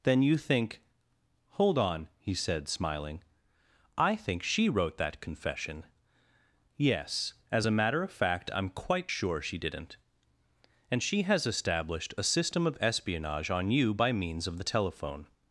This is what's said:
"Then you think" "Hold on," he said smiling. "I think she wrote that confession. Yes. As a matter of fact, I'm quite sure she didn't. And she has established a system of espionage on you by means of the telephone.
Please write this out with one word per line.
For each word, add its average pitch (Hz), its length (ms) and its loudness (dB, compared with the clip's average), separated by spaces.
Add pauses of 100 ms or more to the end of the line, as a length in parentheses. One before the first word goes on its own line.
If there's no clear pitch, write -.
"Then 131 200 6
you 151 140 6
think" 120 440 0 (680)
"Hold 196 260 2
on," 85 400 0
he - 160 -4
said 80 340 -2
smiling. 76 560 -4 (760)
"I 185 180 4
think 87 260 -4
she - 260 2
wrote 92 300 2
that 76 240 -2
confession. 78 640 -6 (920)
Yes. 113 560 -2 (180)
As 110 160 2
a 110 60 4
matter 110 320 2
of 196 80 -6
fact, 90 420 -2
I'm 95 160 -2
quite - 420 -4
sure 85 320 -2
she - 160 -8
didn't. 80 400 -8 (920)
And 123 120 0
she 202 200 0
has 180 240 2
established 82 720 -2
a 101 40 -4
system 170 440 0
of 156 140 0
espionage 80 680 -2
on 92 200 2
you 120 240 4
by 120 180 2
means 85 340 -2
of 85 120 -6
the 95 60 -8
telephone. 76 600 -2 (240)